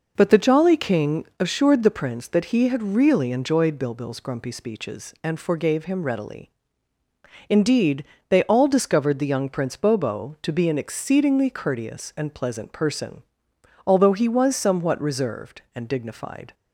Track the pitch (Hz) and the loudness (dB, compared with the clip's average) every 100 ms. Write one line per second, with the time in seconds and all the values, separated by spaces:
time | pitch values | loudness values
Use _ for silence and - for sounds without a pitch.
0 | _ - 202 214 254 262 339 311 - 175 | _ 0 4 6 6 4 6 2 2 0
1 | 147 156 - _ 180 - 285 277 214 - | 0 -4 -8 _ -6 2 4 4 2 0
2 | 135 117 - 175 - 226 247 254 208 202 | -8 -8 -2 -2 0 0 0 -2 -2 2
3 | 294 240 123 123 127 160 165 143 127 117 | 4 2 0 -4 -2 0 0 -2 -8 -6
4 | 117 113 - 123 123 - 120 110 - 107 | -10 -10 -10 -8 -10 -12 -12 -12 -12 -12
5 | - _ 160 160 - 170 160 156 165 190 | -16 _ -8 -6 -4 -2 0 -2 -4 -6
6 | 147 110 104 - - _ _ _ _ _ | -4 -6 -8 -14 -20 _ _ _ _ _
7 | _ _ _ - _ 208 202 254 165 139 | _ _ _ -20 _ 2 4 4 2 0
8 | - _ _ 185 - 226 285 269 - 156 | -8 _ _ 2 4 4 4 2 2 0
9 | 139 139 143 135 135 - 135 - 208 220 | 2 -2 -2 -2 -4 -4 -6 0 0 2
10 | 135 104 117 151 - 156 170 151 - - | 0 -4 -10 -8 -4 0 0 -2 -6 -12
11 | - 277 285 269 269 - 156 120 113 123 | 2 2 4 2 0 -2 -4 -4 -6 -12
12 | - - 151 - 123 110 101 - 156 - | -12 -8 -8 -4 -6 -6 -12 -4 -4 -2
13 | 120 - _ _ _ _ _ _ - 190 | -10 -12 _ _ _ _ _ _ 2 6
14 | 202 190 233 240 262 254 202 185 165 - | 6 4 0 2 0 0 0 0 -2 -2
15 | 147 131 123 110 - - _ 123 117 135 | -4 -4 -6 -6 -16 -20 _ -14 -6 -6
16 | 113 - - - - _ _ | -6 -12 -14 -14 -18 _ _